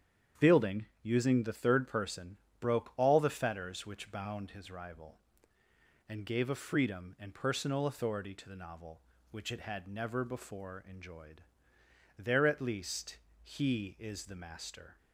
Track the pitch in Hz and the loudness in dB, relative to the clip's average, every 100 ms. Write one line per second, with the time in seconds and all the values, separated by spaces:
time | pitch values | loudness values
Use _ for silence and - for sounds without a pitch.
0 | _ _ _ _ 151 165 104 101 104 _ | _ _ _ _ 8 8 6 -2 -8 _
1 | 107 120 127 127 113 - 120 131 131 113 | 2 2 6 4 2 0 6 6 4 -4
2 | 95 - 90 101 _ _ 120 117 - - | -2 -8 -12 -16 _ _ 0 0 0 2
3 | 131 151 147 - 120 98 90 95 104 101 | 6 6 4 0 -2 -2 -6 -10 -10 -12
4 | - 104 98 104 98 101 92 90 87 82 | -10 -8 -6 -6 -8 -12 -12 -12 -12 -12
5 | 78 - _ _ _ _ _ _ _ _ | -18 -20 _ _ _ _ _ _ _ _
6 | - 110 101 117 123 135 - 160 120 92 | -10 -10 -2 0 2 -2 0 2 2 0
7 | 90 - 101 - 135 131 147 139 143 - | -10 -12 -14 -2 -2 0 0 0 0 0
8 | 117 104 98 95 98 95 85 82 82 80 | -2 -2 -6 -12 -14 -12 -12 -12 -14 -16
9 | _ _ _ 110 101 113 - 101 90 104 | _ _ _ -10 -6 -6 -4 -6 -6 -6
10 | 117 123 120 123 - 98 95 95 95 92 | -2 -2 -2 -6 -8 -10 -10 -12 -14 -16
11 | 90 82 78 78 _ _ _ _ _ _ | -14 -16 -18 -20 _ _ _ _ _ _
12 | _ - 101 131 147 143 127 104 90 - | _ -8 2 4 4 2 -2 -4 -6 -8
13 | - - _ _ - - 143 120 98 - | -10 -16 _ _ -20 -2 0 0 -2 -8
14 | 110 95 - 92 85 82 - - 85 _ | -10 -10 -10 -12 -10 -10 -12 -14 -20 _
15 | _ | _